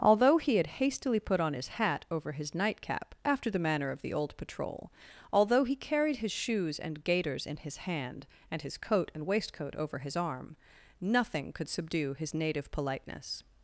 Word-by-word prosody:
Although 255 +9 +9
he 285 -6 +3
had 185 +7 +1
hastily 265 -4 +2
put 195 -3 +1
on 160 -2 +2
his 130 -1 -4
hat 220 -5 +1
over 160 -2 -3
his 150 +1 -6
nightcap, 205 +5 -1
after 275 -5 +2
the 190 - +1
manner 155 -4 +1
of - - -7
the - - -5
old 150 -1 -2
patrol; - - -7 0.4
although 225 +6 +7
he 275 +1 0
carried 300 +1 +1
his 220 -3 -2
shoes 185 -11 0
and 155 -3 -7
gaiters 175 -5 +1
in 150 - -6
his 150 -3 -9
hand, 140 -7 -5 0.2
and 160 -1 -4
his 140 - -6
coat 205 -6 +1
and 155 +1 -7
waistcoat 195 -7 -1
over 150 -2 -4
his 140 +3 -5
arm; 160 -3 -3 0.4
nothing 195 - +1
could 160 - -6
subdue 160 -5 -1
his 155 +1 -5
native 155 -3 -1
politeness. 135 -3 -5
165 Hz, 185 wpm, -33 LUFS, 150-215 Hz, 0.4 s, Although